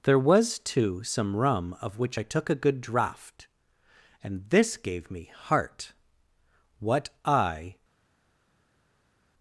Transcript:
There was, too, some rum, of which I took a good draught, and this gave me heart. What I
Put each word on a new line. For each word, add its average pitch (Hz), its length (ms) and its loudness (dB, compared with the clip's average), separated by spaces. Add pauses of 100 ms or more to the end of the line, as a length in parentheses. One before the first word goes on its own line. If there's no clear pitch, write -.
There 135 160 6
was, 190 380 4
too, 101 460 -2
some 101 320 -2
rum, 101 440 0
of 98 200 -10
which 123 200 -4
I 107 60 -4
took - 260 -4
a 160 60 0
good 135 260 0
draught, - 680 -6 (720)
and 98 260 -10
this 226 280 4
gave 90 340 -8
me 87 220 -12
heart. - 580 -4 (880)
What 117 300 -2 (160)
I 90 540 0 (1600)